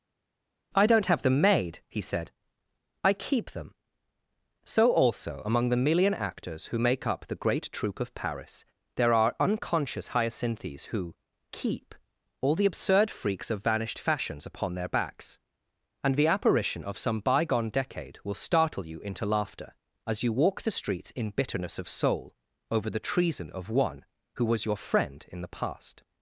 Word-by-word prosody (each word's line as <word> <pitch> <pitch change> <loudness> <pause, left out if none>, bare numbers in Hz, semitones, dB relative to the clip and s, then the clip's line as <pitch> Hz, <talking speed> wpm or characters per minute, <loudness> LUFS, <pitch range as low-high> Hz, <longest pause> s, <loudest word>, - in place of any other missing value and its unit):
"I 200 +1 +7
don't 225 -4 +5
have 175 -4 +3
them 130 +1 +4
made," 170 - +3
he - - -4
said; 85 -1 -1 0.7
"I 195 - +7
keep 215 +5 -2
them!" - - -11 0.9
So 230 +2 +5
also 125 -3 +2
among 120 +3 +2
the 125 +1 +2
million 180 +6 +4
actors 80 - -5
who 115 - -3
make 120 +2 +1
up - - -2
the - - -7
great - - 0
troupe - - -3
of - - -4
Paris, - - -4 0.3
there 120 -1 +4
are 115 +1 +4
unconscious 170 - 0
Hyacinthes 115 - -1
who 85 -2 -5 0.4
"keep" - - -5 0.5
all 140 +4 +3
the 200 - +1
absurd 200 +2 +4
freaks 100 +1 -2
of 105 -3 -2
vanished 110 0 0
fashions 75 - -1
upon 90 - -5
their 90 0 -4
backs; - - -2 0.7
and 135 -1 +2
the 150 +2 +4
apparition 165 - +2
of 100 +1 -6
some 110 -3 0
bygone 130 -1 +2
decade 105 - -4
will 100 0 -3
startle 160 - +2
you 80 0 -10
into 100 -1 -4
laughter 105 -1 -3 0.3
as 110 +1 +1
you 120 -2 +2
walk 165 - +2
the 225 - +1
streets 95 -4 -2
in 110 -4 -4
bitterness 100 -8 -2
of - - -6
soul - - 0 0.4
over 110 -1 0
the 110 0 -4
treason 175 -3 +1
of 95 +1 -9
one 130 +4 0 0.3
who 120 - +1
was 115 -1 +2
your 105 -1 0
friend 70 -5 -1
in 90 0 -9
the 90 - -10
past. - - -7
120 Hz, 165 wpm, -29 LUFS, 100-160 Hz, 0.9 s, I